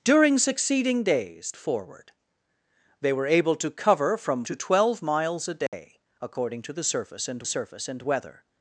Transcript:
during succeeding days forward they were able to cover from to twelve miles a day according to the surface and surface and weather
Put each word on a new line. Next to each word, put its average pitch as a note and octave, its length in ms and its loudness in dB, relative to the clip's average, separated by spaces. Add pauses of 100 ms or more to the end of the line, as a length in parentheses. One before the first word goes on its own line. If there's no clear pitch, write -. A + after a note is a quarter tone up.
during C#4+ 360 6
succeeding C4 640 0
days G2+ 520 0
forward - 560 -6 (880)
they C#3 140 2
were C3+ 140 0
able D#3+ 280 4
to D#3 160 -4
cover F3+ 460 2
from B2+ 280 -2
to - 100 -6
twelve G#3 480 2
miles D#3+ 440 -2
a F3+ 60 -6
day B2+ 460 -8 (200)
according A#2+ 440 -6
to C#3+ 100 -12
the D#3+ 100 -6
surface - 440 -4
and B2 180 -8
surface - 420 -6
and C3 160 -10
weather B2 420 -4 (160)